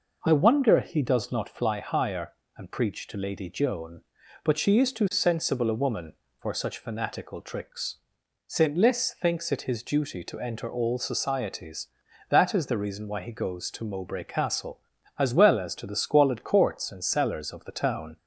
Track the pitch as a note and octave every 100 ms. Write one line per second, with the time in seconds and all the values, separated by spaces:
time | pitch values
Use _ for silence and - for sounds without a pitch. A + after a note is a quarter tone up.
0 | _ _ E3 D3+ F#3 D4 B3 D#3 - D#3+
1 | C3 B2+ - A#2+ - - A#2 G#2 - -
2 | A#2+ F#2 E2+ _ _ - F#2+ - A2+ -
3 | - G2+ G2 G2+ F2+ - C#3 F2+ E2 E2+
4 | _ _ - - - - - G#3 C4 -
5 | G3+ - F3 E3+ - B2+ A2+ A2 C3+ G2+
6 | E2 _ _ _ A2 - A#2 - - A2
7 | A2 - - E2+ - G#2+ - - - -
8 | _ _ _ _ _ - D#3 D#3 A3+ A#3+
9 | - - F3 E3+ - C3 - A#2 - D3
10 | D3 F2+ E2+ - A#2+ A2+ A#2+ B2 A#2 B2
11 | - A2+ - C3+ G#2+ - E2 D#2+ - _
12 | _ - _ C#3+ F#3 G3 D3 A2 G#2 G2
13 | G#2 G#2 F2+ A2 G2+ F2+ - - A2 F#2+
14 | F#2 F#2+ E2+ - C3 - E2+ - _ _
15 | _ - C3+ C3 G3+ A#2 F2+ - G2+ G#2
16 | - D3 C#3 A#2+ - G3+ B2 - - F#2
17 | - D3+ C3 E2 D#2 E2+ - - C3+ F#2+
18 | D#2+ D#2+